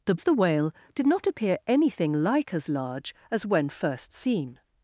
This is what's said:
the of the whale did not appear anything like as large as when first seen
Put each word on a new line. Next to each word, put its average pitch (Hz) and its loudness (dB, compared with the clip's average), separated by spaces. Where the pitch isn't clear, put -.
the 196 2
of 170 -6
the 339 4
whale 160 2
did 262 0
not 339 2
appear 214 0
anything 240 2
like 202 0
as 160 -4
large 131 -6
as 226 -4
when 165 2
first 143 -6
seen 147 -4